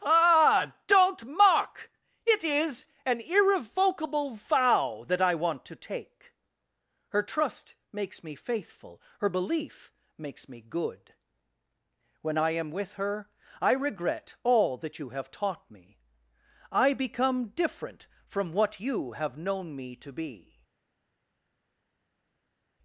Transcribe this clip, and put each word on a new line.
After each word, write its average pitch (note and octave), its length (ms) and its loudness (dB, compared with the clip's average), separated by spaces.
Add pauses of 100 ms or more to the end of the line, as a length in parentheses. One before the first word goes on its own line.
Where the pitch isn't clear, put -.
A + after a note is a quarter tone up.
Ah! D#4 720 6 (140)
don't F#4 380 4
mock. E4+ 640 2 (360)
It G#4+ 180 4
is D#4 440 0 (180)
an A#3+ 160 0
irrevocable D#4 1080 0
vow G3+ 760 0
that F3 140 0
I F3+ 140 2
want D#3 300 -4
to E3 100 -12
take. - 580 -12 (760)
Her G3+ 140 0
trust - 520 -4 (160)
makes G3+ 320 -8
me D3+ 120 -10
faithful, E3+ 680 -8 (180)
her G3+ 100 0
belief F#3 640 -4 (260)
makes D3+ 300 -8
me A#2+ 140 -14
good. A2+ 520 -6 (1080)
When D#3 160 -2
I D#3+ 140 2
am D#3+ 200 -4
with F#3 240 -6
her, G3+ 340 -4 (300)
I G3+ 140 2
regret F3+ 680 -4
all G#3 340 2
that D3+ 200 -8
you C#3 120 -8
have C3 200 -8
taught - 400 -6
me. F#2 280 -20 (760)
I B3+ 220 4
become B3+ 540 -2
different F#3+ 600 -4 (180)
from F3+ 280 -4
what G#3 260 0
you F#3 340 -4
have C3+ 240 -6
known F3+ 380 -4
me B2+ 220 -8
to C#3+ 160 -14
be. C3 440 -10 (2250)